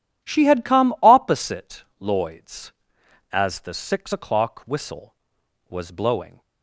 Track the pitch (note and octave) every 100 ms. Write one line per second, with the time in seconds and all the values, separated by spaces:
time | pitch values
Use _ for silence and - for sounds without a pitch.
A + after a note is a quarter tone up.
0 | _ _ - - C#4+ C#4 - C4 B3+ -
1 | G#3 B3+ - D3+ - F2 _ - _ _
2 | G2+ G2 E2 E2 - - - _ _ _
3 | _ _ _ F#2+ G2 - - F2 - G3
4 | - G3 - G#2+ A2+ - - D3 - D2+
5 | G2+ _ _ _ _ _ _ F2+ E2+ F2
6 | A2 A2 E2+ F2 _ _